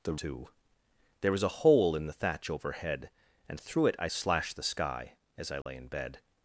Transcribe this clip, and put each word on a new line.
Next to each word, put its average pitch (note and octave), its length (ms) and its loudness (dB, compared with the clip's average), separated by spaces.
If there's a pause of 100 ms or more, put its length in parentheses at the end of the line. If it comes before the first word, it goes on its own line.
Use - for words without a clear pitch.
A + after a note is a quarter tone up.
The E2 120 0
too. C#2 340 -6 (720)
There G2 120 2
was G2 120 0
a - 160 -2
hole A2+ 340 8
in D#2 120 -2
the D2+ 80 -6
thatch E2 360 -4
overhead, D2 600 -4 (400)
and - 100 -8
through D#3 280 2
it - 100 2
I E2+ 120 -2
slash - 440 0
the - 100 -10
sky, C2 520 -4 (240)
as - 120 -8
I C#2+ 60 -4
lay C2+ 180 -8
in B1+ 120 -14
bed. C2 320 -8 (260)